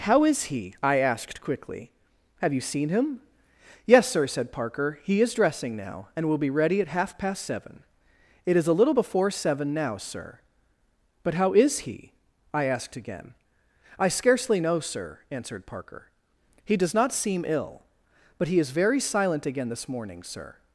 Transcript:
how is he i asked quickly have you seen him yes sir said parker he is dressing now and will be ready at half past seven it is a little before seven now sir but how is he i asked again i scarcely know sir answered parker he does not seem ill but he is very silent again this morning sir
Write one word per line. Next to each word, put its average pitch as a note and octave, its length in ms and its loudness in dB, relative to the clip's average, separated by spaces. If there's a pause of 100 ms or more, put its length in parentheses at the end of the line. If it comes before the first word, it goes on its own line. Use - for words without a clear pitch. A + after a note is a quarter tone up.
how C4 220 6
is D4+ 220 2
he G2+ 360 -6
i C#3 160 4
asked B2+ 440 0
quickly - 500 -8 (460)
have E3 140 0
you C3 100 0
seen D3 280 -2
him B3 320 0 (640)
yes A#3 220 8
sir D#3 180 0
said B2+ 260 -6
parker C#3+ 520 -6
he G3 180 2
is A#3 140 0
dressing D3 420 0
now G2 400 -12
and D#3+ 140 -2
will D#3 80 2
be C#3+ 120 -2
ready D#3 300 2
at F#3 80 -2
half F3+ 300 -4
past G3 260 -6
seven - 400 -10 (640)
it F#3+ 100 2
is E3+ 100 4
a E3 80 4
little B3 200 6
before G3+ 400 2
seven D3 420 -2
now D3 240 -4
sir - 440 -14 (840)
but E3+ 100 -2
how F#3+ 220 2
is C4 260 6
he - 320 -12 (400)
i D3+ 120 0
asked C3 320 -4
again G#2+ 360 -12 (680)
i F#3+ 100 0
scarcely B3 520 2
know E3 200 0
sir F2 400 -10 (100)
answered A2+ 340 -10
parker - 460 -16 (520)
he G#3 140 0
does F3 160 0
not B3 200 2
seem F#3+ 360 -2
ill B2 380 -4 (500)
but D#3 120 -2
he F3+ 100 4
is C3 140 2
very G#3+ 280 2
silent F#3 460 0
again C3 240 -4
this - 180 -8
morning G#2 360 -8
sir - 340 -14 (160)